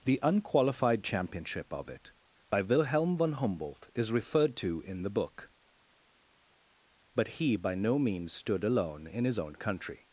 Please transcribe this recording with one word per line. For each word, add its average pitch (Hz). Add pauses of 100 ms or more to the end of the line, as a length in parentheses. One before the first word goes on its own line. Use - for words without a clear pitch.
The 131
unqualified 135
championship 90
of 71
it - (380)
by 101
Wilhelm 151
von 160
Humboldt 90
is 113
referred 131
to 85
in 92
the 101
book; 101 (1600)
but -
he 135
by 92
no 107
means 95
stood 95
alone 85
in 110
his 123
own 78
country. -